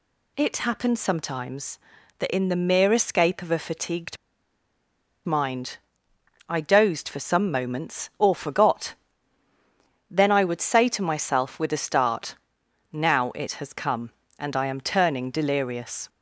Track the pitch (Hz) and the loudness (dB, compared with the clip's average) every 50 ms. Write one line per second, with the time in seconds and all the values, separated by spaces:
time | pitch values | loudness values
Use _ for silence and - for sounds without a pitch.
0 | _ _ _ _ _ _ _ - 294 - - - - 240 226 - - 240 240 220 | _ _ _ _ _ _ _ -2 -2 -2 -2 -2 -2 -2 -2 0 0 0 0 2
1 | - - 180 160 - - 135 127 123 127 127 139 - - - _ _ _ - - | 0 0 0 0 -2 -6 -6 -6 -6 -8 -8 -10 -10 -12 -14 _ _ _ -20 -20
2 | _ _ _ _ - - - 190 190 185 180 175 180 180 185 185 190 196 226 233 | _ _ _ _ -4 -2 0 0 0 0 0 0 2 2 4 4 6 4 4 2
3 | - - - 190 170 170 185 - 180 165 165 160 - - 160 - - - 170 175 | 0 0 2 4 4 4 2 -2 -2 -2 -2 -2 -2 -6 -8 -6 -4 -4 -4 -6
4 | 170 - - - _ _ _ _ _ _ _ _ _ _ _ _ _ _ _ _ | -6 -10 -16 -16 _ _ _ _ _ _ _ _ _ _ _ _ _ _ _ _
5 | _ _ _ _ _ 175 156 147 143 131 131 127 123 - - - _ _ _ _ | _ _ _ _ _ -2 -2 0 0 -2 -4 -8 -8 -10 -14 -16 _ _ _ _
6 | _ _ _ _ _ _ _ _ - - 170 165 151 - 196 208 220 202 165 - | _ _ _ _ _ _ _ _ -10 -4 -4 -4 2 6 6 6 6 4 0 -4
7 | - - - 147 - - 180 175 208 190 147 127 127 123 123 131 165 - - - | -8 -10 -10 -10 -2 0 0 2 2 2 0 -2 -2 -2 -4 -6 -6 -8 -10 -12
8 | - - _ _ 208 202 175 - - 151 135 - 214 190 - - - - - _ | -14 -14 _ _ 4 4 4 2 -4 -2 2 4 4 4 4 0 -6 -12 -12 _
9 | _ _ _ _ _ _ _ _ _ _ _ _ _ _ _ _ _ _ _ _ | _ _ _ _ _ _ _ _ _ _ _ _ _ _ _ _ _ _ _ _
10 | _ _ 180 180 196 202 208 202 196 175 170 - - - - 226 240 247 - - | _ _ 2 4 4 6 6 4 4 2 -2 -4 -4 2 4 4 4 4 0 -2
11 | 196 165 156 147 - - 143 127 131 139 - - 160 156 151 143 - - - 139 | -2 -2 -2 -2 -2 0 0 0 0 -2 -2 -4 -2 -2 -2 -4 -4 0 2 2
12 | 127 120 113 - - - - _ _ _ _ _ _ _ _ _ _ _ - 151 | 2 2 0 -2 -6 -12 -14 _ _ _ _ _ _ _ _ _ _ _ -6 -2
13 | 156 165 151 131 123 123 - - - - - - 147 - - - - 147 127 113 | 0 2 2 2 0 -2 -4 -8 -8 -8 -8 -10 -12 -12 -10 -6 -4 -4 -4 -4
14 | 117 113 _ _ _ _ _ - 143 147 135 135 135 135 135 135 - - - 202 | -6 -12 _ _ _ _ _ -10 -8 -4 -2 -2 -2 -2 -4 -6 -6 -2 2 2
15 | 180 170 143 127 127 131 123 156 151 143 143 143 135 123 123 120 120 - - - | 2 2 0 -2 -6 -4 -2 -2 0 0 0 0 -2 -4 -6 -8 -10 -10 -12 -14
16 | - - _ _ | -14 -16 _ _